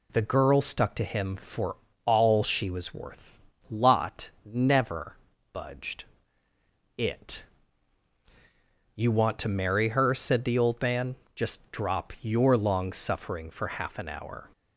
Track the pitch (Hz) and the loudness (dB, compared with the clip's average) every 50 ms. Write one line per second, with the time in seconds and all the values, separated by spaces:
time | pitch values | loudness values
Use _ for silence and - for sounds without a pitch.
0 | _ _ - 117 107 - - 135 135 135 139 143 135 - - - 120 - - - | _ _ -2 -2 0 2 2 4 6 6 6 4 4 2 2 2 0 0 0 -4
1 | 104 - - 107 98 98 95 - - - - - 104 87 - _ _ _ _ _ | -6 -2 -2 -4 -2 -2 -6 -8 -10 -10 -6 -4 -4 -4 -4 _ _ _ _ _
2 | _ 117 113 110 117 113 110 107 107 - - - 104 95 90 90 90 - - - | _ 2 4 6 6 6 6 4 4 0 -2 -2 -2 -4 -4 -4 -4 -4 -6 -6
3 | - - - - - - - - - - _ _ _ - 117 107 117 127 123 80 | -12 -12 -14 -18 -20 -20 -20 -20 -20 -20 _ _ _ -10 -4 4 6 6 6 4
4 | 73 - _ - - - _ _ _ 104 110 123 127 135 139 135 117 - 85 80 | 0 -6 _ -14 -16 -16 _ _ _ -8 -2 0 2 4 4 4 2 0 -6 -8
5 | - - - _ _ _ _ _ _ _ - 90 76 69 76 71 - - - - | -8 -10 -16 _ _ _ _ _ _ _ -10 -10 -10 -10 -14 -12 -12 -12 -12 -12
6 | - _ _ _ _ _ _ _ _ _ _ _ _ _ _ _ _ _ _ - | -16 _ _ _ _ _ _ _ _ _ _ _ _ _ _ _ _ _ _ -4
7 | 120 92 - - - - - - - _ _ _ _ _ _ _ _ _ _ _ | -4 -4 -4 -6 -10 -10 -10 -10 -10 _ _ _ _ _ _ _ _ _ _ _
8 | _ _ _ _ _ _ _ _ _ _ _ _ _ _ _ _ _ _ _ - | _ _ _ _ _ _ _ _ _ _ _ _ _ _ _ _ _ _ _ 0
9 | 113 120 110 110 110 110 107 - - 110 98 98 92 92 95 104 110 110 110 135 | 0 2 4 4 2 2 0 -2 -2 -2 -2 0 0 0 0 0 0 0 0 0
10 | 135 127 131 - - - 135 120 123 127 120 123 120 120 117 - 131 123 123 123 | 0 2 0 0 0 2 0 0 0 0 0 2 2 0 0 0 -2 -2 -2 -2
11 | 127 127 123 - _ _ _ - 117 - - - _ _ - - 107 92 95 85 | -4 -6 -8 -12 _ _ _ -4 -4 -4 -4 -8 _ _ -8 -6 -2 -2 -2 -2
12 | - _ - - - 107 110 117 127 135 127 113 101 104 95 92 92 92 - - | -4 _ -16 -10 -6 -2 2 4 4 4 4 4 4 2 0 0 -2 -2 -2 -2
13 | - - 95 - - - 95 82 80 78 - - 107 98 - - 90 - - - | 0 0 -2 -4 -4 -8 -8 -8 -8 -12 -8 -8 -8 -6 -4 -6 -6 -6 -6 -10
14 | 92 76 76 71 - - - - - - _ _ _ _ _ | -10 -10 -10 -10 -12 -12 -14 -14 -16 -20 _ _ _ _ _